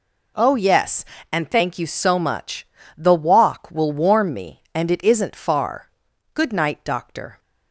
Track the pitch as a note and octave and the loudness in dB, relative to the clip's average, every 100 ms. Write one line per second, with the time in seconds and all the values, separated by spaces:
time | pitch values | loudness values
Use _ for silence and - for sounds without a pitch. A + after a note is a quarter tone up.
0 | _ _ _ - B3 C4+ F#3+ E3 - - | _ _ _ 0 2 2 2 2 0 -10
1 | - - - E3 D#3 F3 F3+ E3+ E3 - | -14 -20 -8 -6 0 0 0 -6 -8 -2
2 | F#3+ F3+ D#3 G#2 - - - _ - - | 0 0 -2 -4 -8 -16 -16 _ -20 -2
3 | E3 F3 D3+ G3+ F#3+ - - D#3 D#3 D3 | 2 2 4 4 4 -2 -10 -4 -2 0
4 | F3 A3 G3 A2 F2 - _ D#3+ E3+ F3 | 2 2 0 -6 -10 -16 _ -6 -2 0
5 | G3 A3+ E3+ - - D3 A2 - _ _ | 2 2 -2 -6 -2 -2 -2 -8 _ _
6 | _ _ _ - D#4 G3+ D3+ - - B2 | _ _ _ -6 -4 0 -2 -4 -6 -6
7 | - - - - _ _ _ | -8 -16 -16 -18 _ _ _